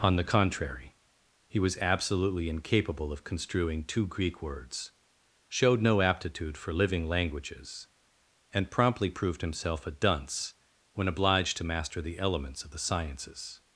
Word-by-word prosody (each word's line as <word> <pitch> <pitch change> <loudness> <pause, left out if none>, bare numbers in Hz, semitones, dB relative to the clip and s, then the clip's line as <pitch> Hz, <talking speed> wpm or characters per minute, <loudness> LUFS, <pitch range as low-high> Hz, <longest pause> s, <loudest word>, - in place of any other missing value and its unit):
On 95 -3 +6
the 90 - +3
contrary, 85 - +1 0.5
he 110 - -1
was 95 -1 +2
absolutely 95 -1 +1
incapable 80 -1 0
of 75 - -11
construing 85 -3 -2
two 105 +6 -1
Greek 90 -2 -2
words, 75 -3 -7 0.5
showed 125 -2 +5
no 110 -2 +5
aptitude 90 -4 0
for - - -6
living 95 -5 +2
languages 85 -4 -3 0.6
and 100 -1 0
promptly 120 -6 +3
proved 90 -2 -3
himself 80 0 -3
a - - -5
dunce 75 - 0 0.4
when 100 -2 -1
obliged 95 0 +4
to - - -4
master 80 0 -3
the 85 +1 -7
elements 80 -8 -2
of - - -18
the - - -11
sciences. 75 -5 -4
90 Hz, 145 wpm, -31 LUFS, 80-95 Hz, 0.6 s, On